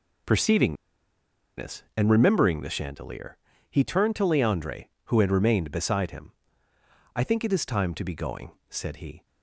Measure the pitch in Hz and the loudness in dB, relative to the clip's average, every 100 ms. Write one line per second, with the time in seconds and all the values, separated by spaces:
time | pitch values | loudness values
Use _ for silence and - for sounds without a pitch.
0 | _ _ - 110 - 214 110 73 _ _ | _ _ 0 2 4 4 2 0 _ _
1 | _ _ _ _ _ - - - _ - | _ _ _ _ _ -14 -14 -14 _ 0
2 | 107 110 156 214 107 76 73 - 71 71 | 4 6 6 4 2 0 -6 -6 -8 -8
3 | 65 62 - - _ _ _ 143 135 185 | -12 -12 -14 -18 _ _ _ -2 0 0
4 | 220 208 190 156 113 92 76 55 - _ | 0 0 0 2 2 0 -4 -10 -16 _
5 | - 117 98 95 110 107 76 80 - 101 | 0 2 4 4 4 2 0 -4 -2 -2
6 | 92 69 - _ _ _ _ _ _ _ | -4 -8 -16 _ _ _ _ _ _ _
7 | _ - 127 226 220 190 - 110 92 82 | _ -6 -2 -2 0 -2 -2 -2 -2 -2
8 | 87 82 73 50 - _ _ - 85 76 | -6 -4 -6 -8 -14 _ _ -10 -10 -10
9 | 80 78 _ _ | -14 -14 _ _